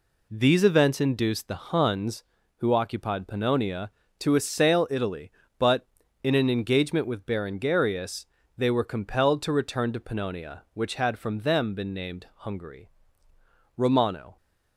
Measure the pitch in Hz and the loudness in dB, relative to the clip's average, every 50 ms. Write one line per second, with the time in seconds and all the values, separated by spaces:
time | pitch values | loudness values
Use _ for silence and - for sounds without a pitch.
0 | _ _ _ _ _ _ 110 107 123 135 165 180 196 202 160 156 143 139 131 - | _ _ _ _ _ _ -2 2 4 4 6 6 6 6 6 6 6 6 4 2
1 | 143 139 127 110 117 110 110 - - - 101 87 - - - 170 151 120 101 98 | 0 0 2 2 0 0 0 -2 -6 -8 -10 -10 -8 -2 2 2 2 2 2 0
2 | 101 117 110 - _ _ _ _ _ _ _ _ - 120 120 113 113 - - 107 | -2 -4 -6 -8 _ _ _ _ _ _ _ _ 2 2 2 2 2 -2 -6 -6
3 | - 113 101 98 95 - 107 101 110 120 139 135 110 98 90 90 104 110 _ _ | -4 -4 -4 -4 -6 -8 -6 -4 0 0 0 0 0 -2 -4 -6 -8 -10 _ _
4 | _ _ _ _ - 151 143 143 - - - - 151 156 170 175 170 - 139 131 | _ _ _ _ 0 2 2 2 0 -2 0 2 2 4 4 2 2 0 -2 -2
5 | 123 104 90 73 73 - _ _ _ _ _ _ 127 123 127 127 _ _ _ _ | -2 -2 -4 -8 -12 -18 _ _ _ _ _ _ 2 2 2 2 _ _ _ _
6 | _ _ _ _ - 135 135 135 135 127 123 120 110 113 127 139 147 143 165 160 | _ _ _ _ -2 0 2 2 2 2 0 -2 0 2 2 2 2 2 0 -2
7 | 120 113 123 104 _ - 113 107 104 98 98 95 120 139 170 180 139 110 95 90 | -2 -2 -6 -8 _ -4 -4 -4 -2 -4 -6 -4 -4 -2 0 0 0 0 -2 -4
8 | 90 - - - - _ _ _ _ _ _ - 127 123 120 120 113 - - 113 | -6 -8 -10 -14 -14 _ _ _ _ _ _ -2 0 2 2 0 -2 -2 -4 -6
9 | 101 - - 131 131 143 147 147 - - 147 143 135 - - 127 120 117 117 117 | -6 -2 0 2 4 4 2 2 -2 -2 -2 -2 -2 -2 -4 -2 -2 -2 -4 -6
10 | - - 117 107 101 95 92 87 80 76 71 - _ _ _ 107 113 107 - - | -8 -6 -6 -4 -4 -4 -6 -8 -10 -12 -14 -16 _ _ _ -6 -4 -4 -2 -2
11 | 127 120 113 - - 113 107 107 107 147 165 156 123 107 101 101 98 98 95 95 | -2 -2 -2 -4 -6 -6 -6 -2 0 0 0 0 0 -2 -4 -6 -6 -6 -6 -6
12 | 90 90 87 90 - - _ _ - 110 101 92 85 78 67 67 - _ _ _ | -6 -8 -10 -12 -14 -20 _ _ -10 -8 -8 -8 -10 -14 -18 -18 -20 _ _ _
13 | _ _ _ _ _ _ _ _ _ _ _ _ _ _ _ - 123 127 131 131 | _ _ _ _ _ _ _ _ _ _ _ _ _ _ _ 0 2 4 6 4
14 | 117 104 92 76 60 - - _ _ _ _ _ _ _ _ | 4 2 0 -8 -14 -18 -20 _ _ _ _ _ _ _ _